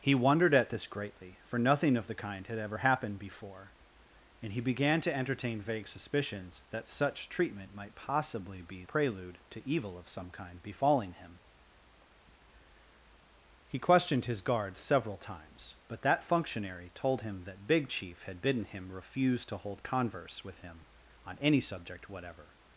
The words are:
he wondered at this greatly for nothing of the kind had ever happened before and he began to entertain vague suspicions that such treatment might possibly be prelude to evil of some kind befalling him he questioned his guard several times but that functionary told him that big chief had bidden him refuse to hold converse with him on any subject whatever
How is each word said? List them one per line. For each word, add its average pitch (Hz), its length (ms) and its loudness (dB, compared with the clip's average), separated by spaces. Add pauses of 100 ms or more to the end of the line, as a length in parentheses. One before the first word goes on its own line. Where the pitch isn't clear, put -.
he 139 140 6
wondered 147 400 6
at 120 160 6
this 113 160 -4
greatly 101 580 -10
for 120 140 -2
nothing 139 360 6
of 113 120 -2
the 110 80 -6
kind 98 320 -8
had 117 100 -4
ever 107 220 -4
happened 127 400 2
before 98 560 -14 (680)
and 104 120 -6
he 120 60 -2
began 131 420 2
to 156 140 0
entertain 123 460 -2
vague 110 260 -4
suspicions - 840 -4
that 110 160 -6
such - 420 -2
treatment 98 460 -4
might 101 180 -12
possibly 101 720 -4
be 92 200 -12
prelude 95 560 0 (100)
to 110 180 -10
evil 110 300 -2
of 87 100 -14
some 90 220 -8
kind 90 320 -14
befalling 107 520 2
him 87 260 -18 (2250)
he 131 140 -6
questioned 170 460 6
his 113 160 -2
guard 107 360 0
several 110 400 2
times - 560 -14 (140)
but 110 160 -10
that 143 180 4
functionary 98 720 -2
told 131 280 0
him 98 240 -6
that 98 220 -14
big 151 220 4
chief - 360 -8
had 90 180 -10
bidden 123 240 2
him 92 260 -10
refuse 123 540 0
to 101 120 -6
hold 98 260 -8
converse 110 600 -2
with 95 160 -12
him 80 240 -16 (420)
on 90 140 -10
any 143 220 6
subject 90 480 -8
whatever 87 480 -12 (180)